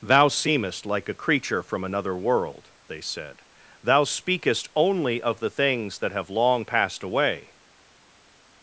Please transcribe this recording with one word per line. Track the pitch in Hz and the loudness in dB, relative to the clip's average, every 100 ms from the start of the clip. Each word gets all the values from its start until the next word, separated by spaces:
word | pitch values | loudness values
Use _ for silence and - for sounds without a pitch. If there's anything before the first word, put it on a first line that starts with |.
"Thou | 87 135 147 | 6 6 6
seemest | - 165 147 98 - 104 | 2 0 0 -2 -6 -4
like | 101 104 | -4 -4
a | |
creature | 98 - 143 - 98 | -6 0 0 0 -4
from | - 98 | -2 -6
another | 92 98 95 90 | -2 -4 -2 -2
world," | 104 123 82 - - - - | 0 0 0 -8 -20 -20 -16
they | 78 | -12
said. | - - 73 67 - - - - | -10 -10 -12 -16 -20 -20 -20 -6
"Thou | 107 139 | 2 4
speakest | 143 - - 180 139 113 - | 4 -2 -2 0 0 0 -2
only | 151 180 196 135 120 | 0 2 2 0 0
of | 120 107 | -2 -2
the | 110 | -4
things | - 139 127 104 - | 0 0 0 -4 -4
that | 101 | -4
have | 98 92 | -4 -4
long | 101 123 123 | 2 2 2
passed | 107 117 95 - | 0 0 0 -2
away." | 95 120 143 82 - - _ _ _ _ _ _ _ _ _ _ | -4 0 0 -2 -10 -20 _ _ _ _ _ _ _ _ _ _